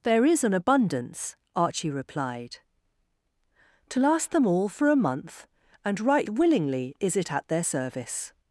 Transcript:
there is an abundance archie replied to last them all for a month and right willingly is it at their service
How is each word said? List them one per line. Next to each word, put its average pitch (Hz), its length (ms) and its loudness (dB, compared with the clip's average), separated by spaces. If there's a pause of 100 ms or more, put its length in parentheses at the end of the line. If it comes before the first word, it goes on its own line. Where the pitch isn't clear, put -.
there 226 220 4
is 320 180 4
an 202 120 2
abundance 185 800 0 (200)
archie 170 360 0
replied 127 640 -8 (1300)
to - 100 -2
last 302 340 2
them 277 160 2
all 185 220 2
for 294 180 0
a 294 140 4
month 143 440 -4 (380)
and 202 160 -4
right 269 300 0
willingly 170 720 0
is 190 160 -2
it 170 160 -2
at 143 160 -6
their 165 160 -2
service - 720 -8 (160)